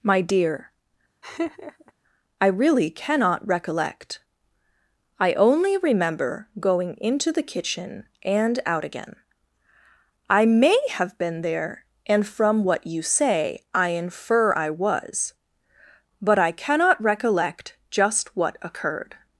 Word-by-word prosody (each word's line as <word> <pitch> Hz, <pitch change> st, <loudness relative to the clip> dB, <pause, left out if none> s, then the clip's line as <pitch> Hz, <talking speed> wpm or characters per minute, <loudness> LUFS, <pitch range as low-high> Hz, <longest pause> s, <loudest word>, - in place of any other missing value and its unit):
"My 195 Hz, -4 st, +4 dB
dear, 170 Hz, -5 st, -1 dB, 1.7 s
I 195 Hz, -, +5 dB
really 240 Hz, -, +3 dB
cannot 220 Hz, -, 0 dB
recollect. 170 Hz, -4 st, -4 dB, 1.0 s
I -, -, +3 dB
only 320 Hz, -, +4 dB
remember 210 Hz, -, -1 dB
going 180 Hz, -3 st, 0 dB
into 280 Hz, +8 st, -1 dB
the 320 Hz, -, -1 dB
kitchen -, -, -7 dB
and 220 Hz, +6 st, 0 dB
out -, -, -1 dB
again. -, -, -11 dB, 1.1 s
I 205 Hz, +2 st, +6 dB
may 265 Hz, -, +6 dB
have 180 Hz, -, -4 dB
been 170 Hz, -2 st, -4 dB
there, 165 Hz, -2 st, -5 dB, 0.2 s
and 210 Hz, -1 st, +2 dB
from 215 Hz, 0 st, +1 dB
what 185 Hz, -2 st, 0 dB
you 165 Hz, 0 st, -6 dB
say 165 Hz, -, +1 dB
I 180 Hz, -1 st, +2 dB
infer 190 Hz, +6 st, +1 dB
I 155 Hz, -1 st, -2 dB
was. 185 Hz, +7 st, -2 dB, 0.9 s
But 210 Hz, 0 st, +3 dB
I 165 Hz, -3 st, +3 dB
cannot 295 Hz, -, +2 dB
recollect 220 Hz, -, -1 dB
just 210 Hz, +1 st, +1 dB
what -, -, -1 dB
occurred." -, -, -7 dB
205 Hz, 115 wpm, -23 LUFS, 175-240 Hz, 1.7 s, I